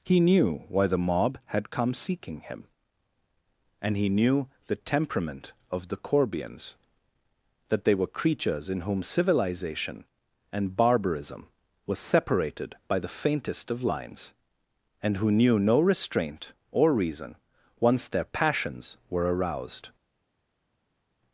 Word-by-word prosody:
He 180 -1 +4
knew 175 +1 +4
why 100 0 +2
the 95 0 0
mob 90 +9 +1
had 105 0 -3
come 125 0 -1
seeking 125 - -3
him, - - -13 1.2
and 105 +1 -1
he 100 0 0
knew 125 +7 +2 0.2
the - - -1
temperament 90 - -3 0.2
of 90 0 -6
the 95 - -6
Corbians, 135 +4 -2 0.9
that 110 -2 -1
they 105 - +5
were 95 -1 -1
creatures 135 - -1
in 95 -1 -3
whom 95 +1 -3
civilization 90 - 0 0.5
and 100 -2 -4
barbarism 100 - +1 0.4
was - - +1
separated - - +3
by - - 0
the - - -7
faintest 150 -5 -3
of 120 +1 -4
lines, - - -5 0.7
and 105 -2 -1
who 105 +1 +1
knew 115 0 +5
no 110 +7 +4
restraint 155 - 0 0.2
or 160 -2 +4
reason 85 -9 -3 0.4
once 120 +1 +4
their - - -2
passions - - -2
were 90 0 0
aroused. 90 -1 -5
105 Hz, 125 wpm, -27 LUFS, 90-125 Hz, 1.2 s, they